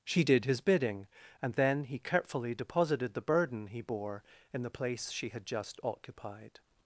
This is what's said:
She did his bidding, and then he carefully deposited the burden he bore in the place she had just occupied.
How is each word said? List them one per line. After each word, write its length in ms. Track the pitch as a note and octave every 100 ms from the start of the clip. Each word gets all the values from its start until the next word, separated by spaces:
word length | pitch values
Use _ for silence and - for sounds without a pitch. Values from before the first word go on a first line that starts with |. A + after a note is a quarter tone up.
She 200 | - F3+
did 220 | C#3+ B2+
his 160 | B2 B2
bidding, 460 | - F#3 B2 G2+ G2 - - -
and 140 | B2+
then 300 | A2+ C3+ C#3
he 140 | C3+ C#3
carefully 560 | - F3 - C#3 A#2+
deposited 580 | A#2+ B2 E3+ E3 C#3 B2
the 80 | G#2+
burden 460 | - D#3+ E3 A#2 G#2
he 140 | A#2
bore 420 | A2+ A2 G#2 G2+ - - _
in 100 | C3+
the 60 | A#2+
place 460 | - B2+ A#2+ -
she 180 | - A#2
had 160 | A2
just 340 | G2 A2+ G2+ -
occupied. 760 | B2 - - - G#2+ G#2 A2 - _ _